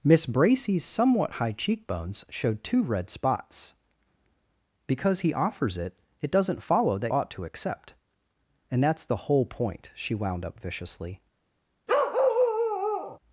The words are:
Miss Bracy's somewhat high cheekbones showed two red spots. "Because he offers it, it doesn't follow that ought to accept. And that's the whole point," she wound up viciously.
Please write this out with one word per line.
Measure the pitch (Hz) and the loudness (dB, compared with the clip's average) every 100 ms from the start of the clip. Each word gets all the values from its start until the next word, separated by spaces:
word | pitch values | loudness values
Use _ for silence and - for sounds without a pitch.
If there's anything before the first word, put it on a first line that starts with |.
Miss | 139 160 | 8 6
Bracy's | 131 120 180 254 - 185 | 6 4 4 4 2 0
somewhat | - - 254 240 - | 0 2 4 4 0
high | - 117 | -2 -2
cheekbones | 107 - 214 - 87 87 98 - | -2 -2 -2 -2 -4 -4 -8 -10
showed | - 123 110 | -2 -2 -2
two | - 254 | 0 0
red | 170 101 90 | 2 -2 -2
spots. | - 131 117 - - - _ _ _ _ _ _ _ _ _ _ _ - | -2 0 -2 -4 -8 -8 _ _ _ _ _ _ _ _ _ _ _ -4
"Because | 135 196 185 | 0 0 2
he | 165 | 0
offers | - 180 - 117 90 | 0 -2 0 -2 -2
it, | 87 _ _ _ | -8 _ _ _
it | 143 | 0
doesn't | 190 190 117 | 0 0 -4
follow | - 180 202 98 | 0 2 2 0
that | 113 | 0
ought | 131 - | -2 -2
to | - | -8
accept. | 82 - - - - _ _ _ _ _ _ _ _ | -10 -8 -8 -8 -14 _ _ _ _ _ _ _ _
And | 123 | 0
that's | 143 160 | 2 0
the | - 113 - | -4 -4 2
whole | 143 123 | 2 2
point," | - 113 92 - - | -2 -4 -4 -18 -14
she | - | -6
wound | 110 101 90 87 | -4 -2 -4 -6
up | - | -8
viciously. | 90 - 90 - 87 95 _ _ _ _ _ _ - 571 523 466 523 453 494 440 466 392 415 403 294 247 _ | -10 -8 -10 -10 -12 -12 _ _ _ _ _ _ 0 0 2 2 2 4 2 2 -2 -2 -4 -4 -8 -16 _